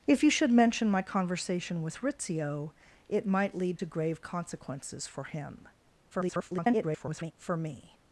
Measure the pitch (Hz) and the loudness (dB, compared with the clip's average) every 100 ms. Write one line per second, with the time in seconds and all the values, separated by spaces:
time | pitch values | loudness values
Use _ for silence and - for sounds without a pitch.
0 | - 285 302 - 294 240 233 - 220 190 | 4 6 6 6 6 8 6 4 2 2
1 | 190 202 180 180 - 180 - 170 160 - | 0 -2 0 -2 -2 -4 -2 -4 -4 -4
2 | 269 277 - 160 147 147 151 - - - | -6 -4 -4 -2 -2 -4 -8 -12 -20 -20
3 | - 208 196 190 196 175 180 175 170 165 | -4 -2 2 0 0 -2 -4 -4 -6 -2
4 | 160 160 - 175 165 160 - 135 - 135 | -2 -4 -6 -8 -8 -10 -10 -10 -10 -12
5 | - - 135 156 147 107 - _ _ _ | -12 -10 -10 -10 -10 -14 -20 _ _ _
6 | _ 185 180 175 - 208 170 220 160 156 | _ -2 0 -2 -4 0 2 2 0 -4
7 | - 156 160 _ - 170 160 117 - _ | -4 -6 -8 _ -4 -4 -4 -8 -18 _
8 | _ | _